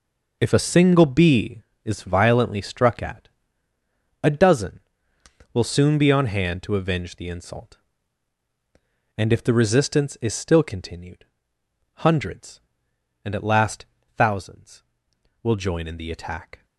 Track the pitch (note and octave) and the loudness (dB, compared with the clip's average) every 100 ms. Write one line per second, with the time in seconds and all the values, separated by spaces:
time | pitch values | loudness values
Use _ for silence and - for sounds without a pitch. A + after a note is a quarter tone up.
0 | _ _ _ _ A#2 A2 - E3+ F#3 E3+ | _ _ _ _ 0 0 2 4 6 6
1 | D#3 B2+ E3+ B2 - - _ _ - G#2 | 4 6 4 4 -2 -12 _ _ -8 -8
2 | G2 F#2 A2 A#2+ G#2+ G2+ - - B2 - | -2 2 4 2 0 -4 -10 0 0 0
3 | G2 - _ _ _ _ _ _ _ _ | -12 -14 _ _ _ _ _ _ _ _
4 | _ _ E3 D3 F#3+ C#3+ F#2+ - _ _ | _ _ -4 4 4 4 -2 -12 _ _
5 | _ _ _ _ _ A#2+ - - C#3+ D3+ | _ _ _ _ _ -2 0 2 2 2
6 | C#3+ C#3 C3 G2 F2+ F2 - G#2 F#2+ F2+ | 2 2 0 -2 -4 -4 -4 -4 -2 -6
7 | F2 - F2 F2 - - - - _ _ | -6 -12 -12 -12 -14 -18 -18 -20 _ _
8 | _ _ _ _ _ _ _ _ _ _ | _ _ _ _ _ _ _ _ _ _
9 | _ - A2 A2+ - A#2 A2 A#2+ C#3 D3+ | _ -4 -2 0 2 2 2 2 0 -2
10 | C#3+ - A2+ - - E3 D3+ F#2 - F2 | -4 -6 -8 -8 2 2 2 -10 -12 -18
11 | F2 - _ _ _ _ _ _ _ _ | -18 -20 _ _ _ _ _ _ _ _
12 | D#3+ D#3+ G2 - - - _ _ _ _ | 0 0 -4 -12 -20 -20 _ _ _ _
13 | _ _ G#2+ G2+ G#2+ G#2+ A2 - - _ | _ _ -8 -6 0 2 0 -6 -20 _
14 | _ - A2+ G2+ - F2+ _ - _ _ | _ -2 0 0 -10 -20 _ -20 _ _
15 | _ _ _ _ A#2 G#2+ F#2+ E2+ E2 E2 | _ _ _ _ -4 -2 -2 -6 -8 -10
16 | E2 E2 - E2 - - _ | -12 -10 -10 -12 -14 -20 _